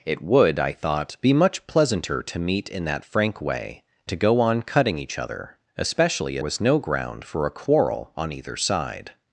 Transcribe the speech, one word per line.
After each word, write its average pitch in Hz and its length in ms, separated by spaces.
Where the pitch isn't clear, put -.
It 78 160
would, 85 380
I 71 120
thought, 76 500
be 131 120
much 170 340
pleasanter 104 560
to - 160
meet 90 300
in 90 160
that 73 200
frank 107 380
way 62 420
to - 80
go 110 260
on 113 220
cutting 113 360
each 67 200
other, - 380
especially 71 640
was 76 220
no 135 180
ground 64 460
for 73 220
a 73 40
quarrel - 680
on 78 160
either 67 240
side. 69 560